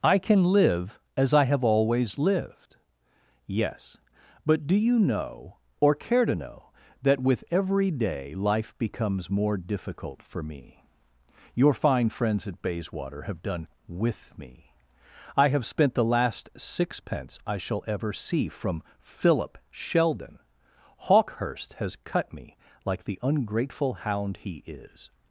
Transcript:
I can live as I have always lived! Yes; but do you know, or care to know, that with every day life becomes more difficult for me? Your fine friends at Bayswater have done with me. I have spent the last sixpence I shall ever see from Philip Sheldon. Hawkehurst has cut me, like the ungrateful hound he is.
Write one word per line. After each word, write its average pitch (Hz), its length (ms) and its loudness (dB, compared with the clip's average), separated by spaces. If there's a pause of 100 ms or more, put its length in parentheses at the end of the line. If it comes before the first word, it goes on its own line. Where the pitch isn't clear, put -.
I 170 140 4
can 196 260 6
live 135 560 2 (160)
as 131 160 2
I 147 120 6
have 131 200 2
always 113 540 2
lived! 151 600 -4 (680)
Yes; - 520 -4 (460)
but 156 220 2
do 156 100 2
you 233 220 2
know, 85 600 -2 (220)
or 147 140 6
care 240 320 0
to 143 80 0
know, - 380 -8 (320)
that 139 180 4
with 127 300 2
every 196 400 0
day 80 420 -2
life 104 460 0
becomes 101 500 -2
more 101 280 0
difficult 90 680 -8
for - 180 -10
me? 69 440 -12 (680)
Your 139 220 4
fine 123 340 2
friends 107 380 -2
at 92 160 -10
Bayswater 78 600 -6
have 87 200 -8
done 87 240 -6 (200)
with 104 520 -4
me. 65 340 -18 (640)
I 143 120 6
have 135 180 0
spent 143 260 2
the 117 120 2
last 120 520 0
sixpence - 880 -6
I 104 140 -4
shall 104 260 -4
ever 107 260 -4
see 123 380 -4
from 87 320 -6 (180)
Philip - 600 0 (100)
Sheldon. - 680 -2 (680)
Hawkehurst 180 640 2
has 98 220 -6
cut - 380 -6
me, 67 240 -16 (280)
like 95 180 -4
the 98 180 -6
ungrateful 131 720 -2
hound 101 440 -4
he 85 280 -10
is. - 460 -16 (200)